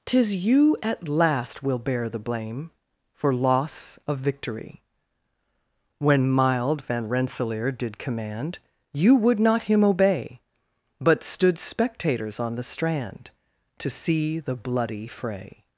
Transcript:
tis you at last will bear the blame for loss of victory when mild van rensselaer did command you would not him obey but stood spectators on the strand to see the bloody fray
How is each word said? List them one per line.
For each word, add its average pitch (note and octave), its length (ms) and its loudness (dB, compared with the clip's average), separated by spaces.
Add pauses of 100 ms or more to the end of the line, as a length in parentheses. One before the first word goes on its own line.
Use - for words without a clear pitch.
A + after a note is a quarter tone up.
tis A#3 280 2
you C4 480 4
at G#3+ 260 -4
last D3 560 0
will C3+ 140 0
bear A#2+ 320 -2
the G#2+ 100 -6
blame A#2 520 -6 (420)
for C#3 200 0
loss C3 760 0
of C#3+ 100 -2
victory C3 640 -6 (1200)
when C#3 300 4
mild C3 540 2
van A#2+ 240 -2
rensselaer B2 640 -2
did A#2+ 280 -6
command A2+ 600 -6 (340)
you F#3 220 6
would A#3 240 2
not A3 240 2
him G#3+ 200 4
obey F#3+ 580 2 (580)
but D#3 240 4
stood F3+ 360 2
spectators B2 800 -4
on A#2 160 -2
the A#2+ 80 -6
strand D3+ 640 -4 (480)
to - 120 -4
see D#3+ 500 0
the C#3 160 -4
bloody A2+ 520 -4
fray - 600 -10 (120)